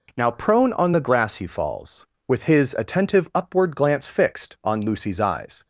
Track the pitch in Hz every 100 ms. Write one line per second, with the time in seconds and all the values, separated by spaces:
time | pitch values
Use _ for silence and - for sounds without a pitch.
0 | _ - 120 120 - 226 262 - 175 170
1 | 135 123 110 - 90 - 76 50 - -
2 | - _ - 123 - 151 131 - 110 185
3 | 196 196 165 175 185 185 185 139 147 143
4 | - - 180 - - - 110 107 107 104
5 | 104 92 104 71 50 -